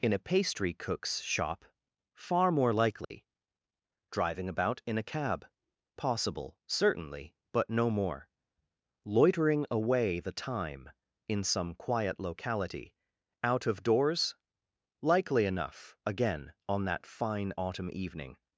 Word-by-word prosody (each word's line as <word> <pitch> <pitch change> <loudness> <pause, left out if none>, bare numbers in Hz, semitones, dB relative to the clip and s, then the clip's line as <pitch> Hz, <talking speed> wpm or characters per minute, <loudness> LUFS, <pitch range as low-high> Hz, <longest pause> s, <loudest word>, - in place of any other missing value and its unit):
In 115 -4 +4
a - - +3
pastry 105 - +1
cook's - - -3
shop? - - -1 0.5
Far 180 +1 +3
more 130 -7 +4
likely. 110 -1 0 0.9
Driving 95 0 -1
about 90 - 0
in 110 -1 -1
a 110 - -1
cab? 145 +2 -3 0.5
Possible, - - -2
certainly; 70 -4 0 0.2
but - - +1
no 115 +1 +2
more. 95 -10 -2 0.8
Loitering 150 - +5
away 115 -5 +2
the - - -6
time 70 -4 -5 0.4
in 105 -2 -1
some 90 -3 +1
quiet 110 -2 -1
locality, 90 -4 -4 0.5
out 120 +1 +2
of 105 -4 0
doors? 145 +8 +4 0.7
Likely 160 - +4
enough, 95 -3 -4
again, 105 - -1
on 100 0 0
that 85 -2 -2
fine 105 -4 -3
autumn 95 -1 -4
evening. 80 -8 -8
105 Hz, 120 wpm, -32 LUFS, 90-125 Hz, 0.9 s, Loitering